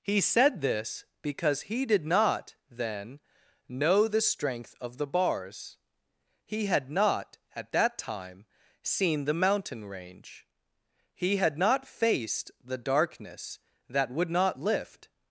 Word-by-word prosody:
He 205 Hz, 0 st, +2 dB
said 245 Hz, -, +5 dB
this 115 Hz, -5 st, -2 dB, 0.2 s
because 145 Hz, 0 st, -1 dB
he 245 Hz, +6 st, -2 dB
did 205 Hz, -, +2 dB
not, 200 Hz, +7 st, +2 dB
then, 115 Hz, +1 st, -6 dB, 0.5 s
know 165 Hz, -, +3 dB
the 220 Hz, 0 st, +1 dB
strength 125 Hz, -, 0 dB
of 120 Hz, 0 st, -8 dB
the 150 Hz, -, -2 dB
bars. 180 Hz, +6 st, -2 dB, 0.7 s
He 215 Hz, 0 st, -3 dB
had 145 Hz, -9 st, +1 dB
not, 200 Hz, +8 st, +1 dB, 0.2 s
at -, -, -9 dB
that 235 Hz, +1 st, +2 dB
time, 95 Hz, -1 st, -8 dB, 0.4 s
seen 155 Hz, -7 st, +1 dB
the 150 Hz, -, +2 dB
mountain 185 Hz, -, 0 dB
range. 90 Hz, -2 st, -13 dB, 0.7 s
He 190 Hz, +3 st, 0 dB
had 160 Hz, -6 st, +2 dB
not 260 Hz, +9 st, +3 dB
faced 220 Hz, -, 0 dB
the 130 Hz, +1 st, -5 dB
darkness 140 Hz, +6 st, -2 dB, 0.3 s
that 135 Hz, 0 st, 0 dB
would 170 Hz, +6 st, -1 dB
not 180 Hz, +2 st, +1 dB
lift. 215 Hz, +3 st, -3 dB
155 Hz, 135 wpm, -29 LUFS, 125-200 Hz, 0.7 s, said